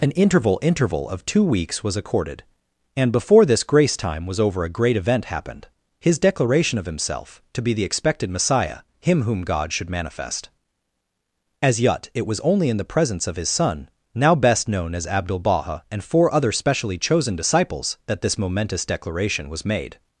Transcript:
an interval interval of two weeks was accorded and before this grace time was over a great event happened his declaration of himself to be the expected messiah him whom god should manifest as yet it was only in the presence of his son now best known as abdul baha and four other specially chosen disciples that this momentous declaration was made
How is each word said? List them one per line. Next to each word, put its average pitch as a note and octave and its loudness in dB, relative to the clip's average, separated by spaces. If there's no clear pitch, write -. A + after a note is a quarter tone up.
an C#3+ 2
interval D#3+ 4
interval A#2+ 0
of F#2 -8
two G#3 2
weeks G#2 0
was G2+ -2
accorded F2 -4
and C3 2
before G3+ 6
this A#2 2
grace D3 4
time E2 -6
was F2+ -4
over F#2 0
a E2+ -4
great A2+ 0
event A2 0
happened - -10
his E3 2
declaration D3+ 2
of F2 -6
himself D2 -8
to - -4
be A#2 -2
the G#2+ 0
expected A2 -2
messiah F2+ 0
him E3 2
whom G#2 -2
god D#2+ -2
should F2 -6
manifest D#2 -8
as B2+ 2
yet A#2 0
it A#2 -2
was G#2 -4
only F3+ 2
in A2+ 0
the F#2+ -6
presence B2+ 0
of E2+ -6
his E2+ -6
son E2+ -2
now C#3+ 4
best B2 2
known F2 -2
as E2+ -4
abdul F#2+ -2
baha F2 -2
and G#2 -8
four E3 2
other C#3 2
specially A2 -2
chosen D3 0
disciples E2 -2
that G#2+ -4
this - -2
momentous G2 -2
declaration E2+ -4
was D#2+ -10
made G2 -4